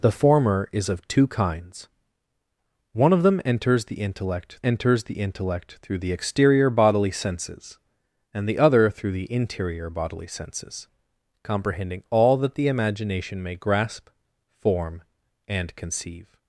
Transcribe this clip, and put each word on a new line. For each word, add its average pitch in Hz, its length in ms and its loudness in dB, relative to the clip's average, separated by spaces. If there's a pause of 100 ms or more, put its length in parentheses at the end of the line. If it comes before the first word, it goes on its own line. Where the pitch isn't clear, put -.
The 117 100 4
former 123 600 4
is 101 180 -2
of 92 180 -4
two 135 200 4
kinds: 87 600 -4 (1040)
one 139 220 4
of 180 80 4
them 190 240 4
enters 123 400 2
the - 160 -10
intellect 95 640 -6
enters 120 400 2
the - 160 -10
intellect 92 600 -6
through 95 160 -6
the 90 160 -4
exterior 139 560 2
bodily 107 420 4
senses; - 680 -10 (540)
and 104 160 -6
the 110 100 -2
other 123 320 6
through 101 220 -6
the 92 180 -6
interior 90 600 -6
bodily 82 380 -8
senses, - 600 -14 (540)
comprehending 95 680 -4
all 120 280 4
that 135 160 -2
the 143 140 -2
imagination 104 760 -4
may 90 120 -8
grasp, 104 540 -2 (480)
form, 85 460 -2 (440)
and 92 300 -6
conceive. 85 600 -12 (100)